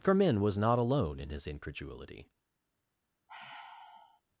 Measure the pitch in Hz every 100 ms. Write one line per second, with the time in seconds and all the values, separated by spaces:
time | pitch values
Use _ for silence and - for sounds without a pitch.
0 | - 190 190 107 104 95 110 120 120 143
1 | 85 67 67 73 - 73 - 73 67 62
2 | 67 - - _ _ _ _ _ _ _
3 | _ _ _ - - - - - - 906
4 | 906 _ _ _